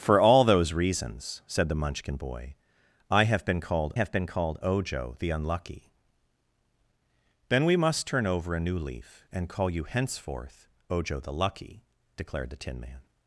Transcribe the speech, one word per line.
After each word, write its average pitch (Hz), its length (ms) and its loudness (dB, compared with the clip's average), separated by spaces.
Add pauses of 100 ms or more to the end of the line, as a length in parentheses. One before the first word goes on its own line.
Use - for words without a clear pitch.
"For 104 180 6
all 120 240 8
those 90 300 6
reasons," 82 720 -2
said 85 240 0
the 80 60 0
Munchkin 73 400 -4
boy, 64 400 -10 (540)
"I 104 160 6
have 110 180 0
been 90 160 0
called 80 340 -2
have 110 180 0
been 92 160 -2
called 82 360 -2
Ojo 92 580 -2
the 85 100 -4
Unlucky." 78 640 -6 (1600)
"Then 131 160 4
we 175 100 6
must 160 320 2
turn 120 200 0
over 87 280 0
a 82 60 0
new 90 180 0
leaf 64 540 -10
and 90 160 -4
call 95 200 0
you 85 140 -2
henceforth - 840 -6 (200)
Ojo 85 300 -2
the 69 140 -8
Lucky," - 500 -6 (320)
declared 67 340 -6
the 71 60 -10
tin 64 240 -10
man. 62 220 -14 (260)